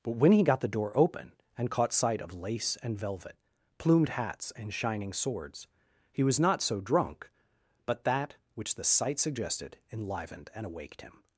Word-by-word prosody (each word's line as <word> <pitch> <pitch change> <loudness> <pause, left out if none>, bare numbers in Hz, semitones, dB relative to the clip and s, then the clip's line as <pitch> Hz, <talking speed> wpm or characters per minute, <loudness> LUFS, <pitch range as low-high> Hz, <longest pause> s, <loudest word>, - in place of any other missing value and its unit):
But 115 0 -4
when 150 +9 +7
he 210 -1 +8
got 145 -6 +3
the - - 0
door 105 -2 -4
open, - - +2 0.2
and 120 +1 -2
caught 120 -1 0
sight 115 -2 +2
of 85 +1 -12
lace 105 +6 -3
and 115 -5 -6
velvet, 100 -4 -8 0.4
plumed 165 -2 +5
hats 120 -3 -5
and 105 -3 -11
shining 105 -3 -3
swords, - - -5 0.5
he 135 - 0
was 135 +1 +3
not 185 +4 +3
so 110 - 0
drunk 95 - -1 0.5
but 120 - -4
that 135 +3 0 0.2
which - - -3
the - - -11
sight 140 +2 +4
suggested 140 -8 -2
enlivened 100 -4 -8
and - - -9
awaked - - -12
him. - - -20
115 Hz, 180 wpm, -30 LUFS, 105-135 Hz, 0.5 s, he